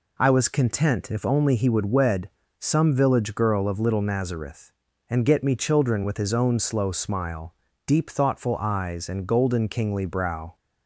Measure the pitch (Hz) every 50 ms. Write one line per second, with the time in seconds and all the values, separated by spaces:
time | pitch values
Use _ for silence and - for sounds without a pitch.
0 | _ _ _ - 120 135 131 131 123 - - - 131 113 - - 156 156 123 92
1 | - - 110 104 - 101 135 147 147 143 131 107 120 127 113 110 98 101 113 135
2 | 135 120 101 92 90 - _ _ _ _ _ _ - - - 156 160 160 139 123
3 | 139 135 127 120 107 113 104 - 117 113 107 101 98 101 98 104 110 117 113 104
4 | 101 104 101 98 95 87 90 80 76 71 - - - _ _ _ _ _ _ _
5 | _ _ 120 123 117 135 151 - - 139 131 - - - 151 151 143 123 113 101
6 | 98 101 101 - 104 98 110 120 123 123 120 113 - - - 107 101 95 90 -
7 | - - 104 95 87 85 82 80 80 82 _ _ _ _ _ _ _ - 139 165
8 | 160 - - - 139 135 - - - 123 117 - 101 107 104 98 92 87 87 85
9 | - - 92 98 92 92 117 120 131 131 123 117 113 104 - 123 110 104 101 98
10 | 95 85 87 92 92 87 82 80 80 85 - _ _ _ _ _ _